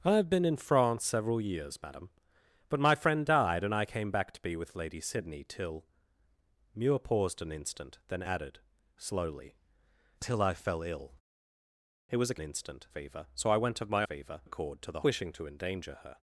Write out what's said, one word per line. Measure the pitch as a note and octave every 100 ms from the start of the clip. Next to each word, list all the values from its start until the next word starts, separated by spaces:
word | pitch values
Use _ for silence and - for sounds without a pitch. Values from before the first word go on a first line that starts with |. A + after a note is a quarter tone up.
"I | F#3+
have | G#3+ E3+
been | F#3
in | F3 D3+
France | - C#3 A#2+ A#2
several | - A2+ G#2+ A#2
years, | G#2 E2+ C#2+ -
madam, | D2 C#2 F2+ _ _ _ _ _ _
but | C#3
my | D3
friend | D3 E3 D3+
died | D3 D#3 G2 F2
and | G2+
I | G#2+
came | G#2 A2+ G#2
back | G2 F#2+
to | -
be | F2+
with | E2 E2
Lady | F#2 D#2+ D#2+
Sydney, | - - E2 D2 C#2+
till" | - F2 D#2+ _ _ _ _ _ _ _ _ _
Muir | G#2+ B2+ C#3
paused | - A2 F#2+ -
an | E2
instant, | D#2 D2 - C2+ - _
then | F2+
added, | F2+ F2+ C#2+ - _ _ _ _
slowly, | - G2 E2+ C#2 B1+ _ _ _ _ _ _ _
"till | - A#2
I | G2
fell | F2+ - E2+
ill. | E2+ D#2 C2+ - _ _ _ _ _ _ _ _ _
It | A#2+
was | A#2+
a | B2
instant | D#2 C#2+ - C#2 -
fever, | - C#2+ D2+ D2+
so | - A2+
I | G#2+
went | A#2+ A2+
of | G#2
my | G#2
fever | G#2 D2 - -
accord | - - D2+ C#2
to | -
the | D#2+
wishing | D3 - F2+
to | - D2+
endanger | D2 F2+ F#2+ - C#2
her." | C#2 - _